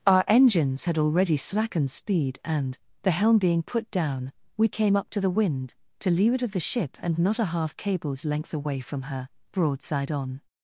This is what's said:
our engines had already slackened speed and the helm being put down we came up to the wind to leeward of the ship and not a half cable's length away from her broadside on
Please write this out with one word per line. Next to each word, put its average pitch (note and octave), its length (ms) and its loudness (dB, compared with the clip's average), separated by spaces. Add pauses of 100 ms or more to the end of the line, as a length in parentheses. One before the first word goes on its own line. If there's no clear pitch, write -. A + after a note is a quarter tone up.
our F#3 200 6
engines F#3 580 4
had D#3+ 140 0
already D#3 380 2
slackened F#3 540 -2
speed D3+ 520 -2
and C#3 360 -4 (240)
the F#3 100 2
helm G#3+ 260 4
being E3+ 240 2
put - 300 -6
down C3+ 400 -2 (240)
we A3 140 2
came G3+ 260 2
up G3 140 -2
to G#3 100 -2
the F#3 100 0
wind E3 440 -2 (260)
to F#3 100 0
leeward A3+ 320 2
of A3 100 -4
the F#3 80 -2
ship - 420 -4
and E3+ 160 0
not F3+ 200 2
a F3+ 140 -2
half E3 240 -2
cable's E3+ 480 -4
length D3+ 300 -4
away C#3+ 260 -4
from C3+ 240 -6
her C3+ 240 -6 (240)
broadside C#3+ 580 -2
on C3+ 300 -4 (240)